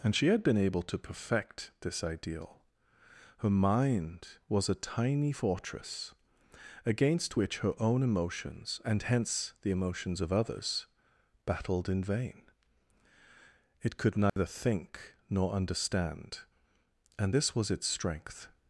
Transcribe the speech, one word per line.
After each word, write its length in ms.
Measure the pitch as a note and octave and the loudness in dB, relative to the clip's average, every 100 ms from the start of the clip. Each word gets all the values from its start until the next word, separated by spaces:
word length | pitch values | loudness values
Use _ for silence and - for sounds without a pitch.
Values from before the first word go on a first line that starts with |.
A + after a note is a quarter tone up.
And 120 | A2 | 2
she 120 | - D3 | 4 4
had 160 | A3 | 4
been 140 | E3 G#2+ | 4 4
able 240 | G2 F2+ | 4 2
to 140 | - F#2+ | -2 -8
perfect 720 | - F#2 - A2+ - - - _ | -8 -12 -2 -2 -2 -14 -16 _
this 220 | - - | -8 -4
ideal. 600 | E2 D#2+ E2 D#2+ - - _ _ _ _ - - - - | -6 -6 -6 -8 -10 -16 _ _ _ _ -20 -20 -20 -4
Her 100 | G#2+ | 2
mind 880 | G2 G2 A2 C3+ A2 D#2+ F2 - - _ | 4 4 4 2 0 -2 -10 -18 -20 _
was 200 | G2+ F#2+ | 0 2
a 60 | |
tiny 560 | F#2+ - - B2 C#3+ D3 | -2 -4 -2 0 2 0
fortress 840 | C#3 G#2+ F#2 - - - - - _ _ _ _ - - - A#2+ | 0 0 0 -4 -12 -10 -12 -12 _ _ _ _ -20 -20 -6 -2
against 500 | A2 C#3 E3+ - | 2 4 2 0
which 240 | - G2 - | 0 0 0
her 160 | G2+ - | -2 2
own 220 | A2+ B2+ | 2 2
emotions 760 | C3 G2 E2+ - - - - - | 2 2 0 -4 -10 -12 -10 -8
and 180 | - G#2 | 0 0
hence 520 | - A#2+ A2 - - _ | 2 2 2 -4 -6 _
the 100 | G#2 | 0
emotions 480 | F#2 F#2 E2+ F#2+ F2 | 0 0 -2 -4 -2
of 120 | E2 | 2
others 540 | F#2+ A2+ G1+ - - - _ _ _ _ _ - | 2 0 -4 -6 -6 -8 _ _ _ _ _ -6
battled 420 | - - F2+ F2+ | -4 0 0 2
in 140 | F#2+ | 0
vain. 380 | F#2+ G#2 B2+ - - _ _ _ _ _ _ _ - - - _ _ _ | 0 -2 -2 -10 -20 _ _ _ _ _ _ _ -20 -20 -20 _ _ _
It 160 | A#2+ - | -4 2
could 180 | A2+ G#2 | 2 4
neither 300 | G2+ G2 F2 | 2 2 -2
think 680 | - B2+ G2+ - - - _ _ | 0 0 0 -6 -16 -18 _ _
nor 220 | G2 F#2 | 0 2
understand 880 | G2 F2+ F2+ - F#2+ E2+ D2+ - - - _ _ _ _ _ _ - | 0 0 -2 -2 0 -2 -4 -14 -16 -18 _ _ _ _ _ _ -2
and 160 | G2 | 0
this 240 | C3+ - A#2+ | 2 0 -2
was 140 | G#2 | 0
its 160 | F#2 - | -2 -2
strength. 640 | - F#2+ D#2 - - - _ | -2 -2 -4 -10 -16 -18 _